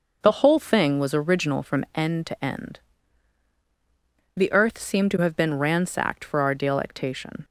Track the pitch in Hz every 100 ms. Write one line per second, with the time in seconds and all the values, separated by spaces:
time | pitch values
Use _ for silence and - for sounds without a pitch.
0 | _ _ 208 214 277 311 - 220 147 143
1 | 139 151 151 180 156 139 139 139 - -
2 | 156 165 165 - 135 - - - _ _
3 | _ _ _ _ _ _ _ _ _ _
4 | _ _ _ - 190 196 226 - - 190
5 | 196 190 170 165 160 143 147 170 180 -
6 | - - - 151 139 139 139 139 - -
7 | 135 131 - - 156